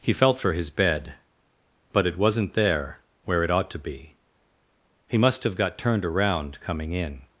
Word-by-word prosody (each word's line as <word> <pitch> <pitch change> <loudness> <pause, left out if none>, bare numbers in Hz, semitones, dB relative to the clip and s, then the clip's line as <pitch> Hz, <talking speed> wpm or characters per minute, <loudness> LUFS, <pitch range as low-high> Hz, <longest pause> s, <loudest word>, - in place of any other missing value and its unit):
He - - +2
felt 130 0 +4
for 95 -7 +1
his 85 -3 -4
bed, - - +1 0.8
but 100 -3 +4
it 90 0 -3
wasn't 105 0 +1
there 85 -10 +1 0.2
where 85 -2 +1
it 85 - 0
ought 95 +1 +1
to 85 - -9
be. - - -12 0.9
He 115 - 0
must 130 +3 +4
have 115 -5 -1
got 95 -3 -1
turned 115 -6 0
around 85 -5 -1
coming 80 -2 -6
in. 80 -7 -5
95 Hz, 180 wpm, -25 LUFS, 85-110 Hz, 0.9 s, felt